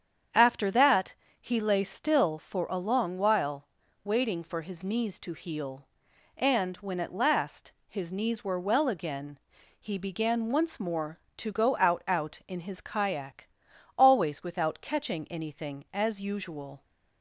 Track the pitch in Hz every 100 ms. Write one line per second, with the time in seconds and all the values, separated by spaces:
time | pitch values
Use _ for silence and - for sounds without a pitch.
0 | _ _ _ 208 240 - 196 214 285 208
1 | - - _ _ - 240 208 196 196 -
2 | - 311 175 156 - 190 170 185 190 254
3 | 180 185 202 214 147 143 _ _ _ _
4 | 196 226 240 170 165 165 160 165 190 233
5 | 226 - - 160 180 151 139 135 _ _
6 | _ _ _ - 269 240 185 185 202 180
7 | 175 190 269 226 147 - - _ _ 208
8 | 170 185 226 233 196 180 185 247 294 180
9 | 165 139 143 143 _ _ - _ - 196
10 | 190 180 220 233 226 277 330 - 180 165
11 | 156 160 _ - 220 202 233 254 185 175
12 | - 175 151 - - 180 170 185 - 220
13 | 202 156 135 - - _ _ - - -
14 | 262 262 156 147 175 180 160 - - 294
15 | - 170 - 160 156 - 151 139 - 202
16 | 220 196 196 202 190 151 139 139 _ _
17 | _ _